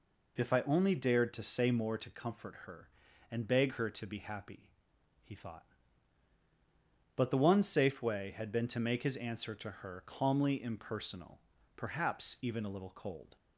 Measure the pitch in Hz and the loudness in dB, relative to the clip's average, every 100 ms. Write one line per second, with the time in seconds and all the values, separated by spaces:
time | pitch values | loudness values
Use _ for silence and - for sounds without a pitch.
0 | _ _ _ - 117 127 143 156 190 170 | _ _ _ -4 2 2 4 4 4 2
1 | 127 120 117 - 104 - 123 120 110 110 | 4 4 2 -2 -2 2 2 2 0 -4
2 | - - 117 107 101 - - 85 - _ | -8 -8 -8 -8 -14 -14 -14 -16 -18 _
3 | - - - 113 104 127 139 - 113 - | -20 -20 -8 -6 4 4 4 2 -2 -2
4 | 101 101 - 104 - 98 - _ _ _ | -6 -8 -6 -10 -10 -18 -18 _ _ _
5 | _ _ _ 101 - 80 _ _ _ _ | _ _ _ -12 -12 -14 _ _ _ _
6 | _ _ _ _ _ _ _ _ _ _ | _ _ _ _ _ _ _ _ _ _
7 | _ - 127 131 151 202 196 156 135 - | _ -2 2 6 8 6 6 4 4 2
8 | 117 101 98 92 110 117 117 120 117 120 | -2 -2 -4 -6 -2 0 0 0 0 0
9 | 143 123 120 113 - 104 110 - 98 90 | 0 -2 -6 -6 -8 -8 -10 -10 -12 -12
10 | - - 135 139 143 139 120 107 - 107 | -14 -2 2 4 2 0 -4 -8 -6 -6
11 | - 90 71 - _ _ _ - 110 151 | -6 -10 -14 -18 _ _ _ -8 -6 -2
12 | 160 - - - 123 113 107 98 92 - | -2 -2 -4 -2 -4 -2 -4 -6 -8 -8
13 | 104 80 - - _ | -10 -10 -14 -20 _